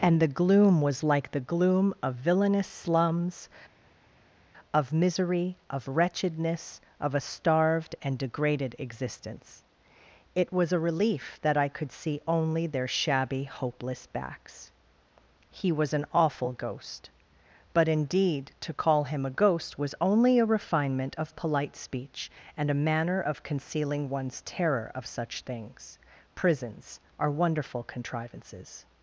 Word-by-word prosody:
And 170 -2 +6
the 160 - +6
gloom 180 +4 +6
was 145 0 0
like 145 -3 +2
the 145 - -2
gloom 185 +7 +3
of 130 - -2
villainous 195 +8 +3
slums, 170 +1 0 1.2
of 150 -2 +2
misery, 180 +1 +1
of 135 -1 -6
wretchedness, 165 +2 -1 0.2
of 145 -1 -2
a 145 - +1
starved 160 +2 +2
and 135 -2 -2
degraded 140 0 -1
existence. 125 0 -9 0.7
It 180 -1 +1
was 180 -1 +1
a 175 - +4
relief 170 +7 -1
that 150 -1 +3
I 140 0 +3
could 145 -1 -7
see 150 -3 -5
only 165 0 +1
their 130 -5 -2
shabby 135 -1 +1
hopeless 125 -2 -7
backs. - - -10 0.8
He 185 - -1
was 155 -2 0
an 150 0 0
awful 145 -7 +2
ghost. - - -9 0.6
But 165 -1 +6
indeed 155 -1 +1
to 160 - -6
call 150 0 +3
him 140 -1 -3
a - - -4
ghost 175 +2 +2
was 145 -1 -3
only 235 +7 +6
a 230 - +5
refinement 145 -11 0
of 155 0 -5
polite 145 -4 -2
speech, 130 0 -8 0.3
and 150 -1 0
a - - +1
manner 160 +5 +2
of 150 -2 -3
concealing 145 0 -3
one's 135 -2 -5
terror 150 -10 -1
of 130 -2 -7
such 115 0 -7
things. 115 -5 -11 0.4
Prisons 130 - -1 0.2
are 150 - +2
wonderful 150 -5 -1
contrivances. 120 -1 -10
155 Hz, 135 wpm, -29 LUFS, 135-170 Hz, 1.2 s, And